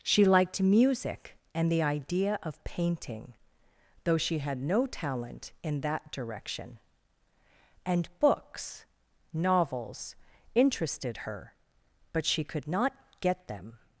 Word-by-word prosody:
She 205 - +7
liked 185 0 +5
music 235 +6 +3 0.2
and 165 +1 +1
the 165 -1 +3
idea 175 +8 0
of 155 -3 -8
painting, 155 -10 -4 0.7
though 165 -1 +3
she 160 0 0
had 140 -3 -4
no 205 - +2
talent 130 - -6
in 150 -4 -2
that 150 +1 -3
direction; 115 -5 -7 1.1
and 175 -2 +1
books, 290 -1 +1 0.5
novels, 165 -8 0 0.4
interested 165 - +2
her, - - -9 0.6
but 160 -2 0
she 160 - +3
could 150 -2 -7
not 220 - +1 0.3
get 180 0 0
them. 105 +3 -11
165 Hz, 115 wpm, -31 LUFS, 140-185 Hz, 1.1 s, She